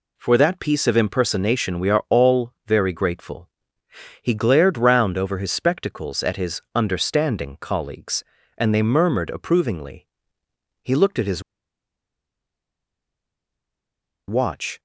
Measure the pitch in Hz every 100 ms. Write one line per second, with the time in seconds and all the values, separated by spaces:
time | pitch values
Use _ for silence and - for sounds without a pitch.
0 | _ _ - 120 151 180 - 143 - 110
1 | 107 131 120 95 98 127 - 87 95 104
2 | - 120 127 127 120 _ - 107 95 85
3 | 92 87 - - 85 _ _ _ _ -
4 | - - - 110 113 139 185 135 123 123
5 | 107 90 95 95 98 - 170 175 - -
6 | 76 67 76 90 90 - _ 117 110 87
7 | - 147 156 104 69 69 - 92 71 -
8 | - - _ _ _ _ 113 107 110 139
9 | 175 110 82 - - 175 139 85 71 52
10 | _ _ _ _ _ _ _ _ - 135
11 | 196 - 101 82 - _ _ _ _ _
12 | _ _ _ _ _ _ _ _ _ _
13 | _ _ _ _ _ _ _ _ _ _
14 | _ _ - 113 117 76 - -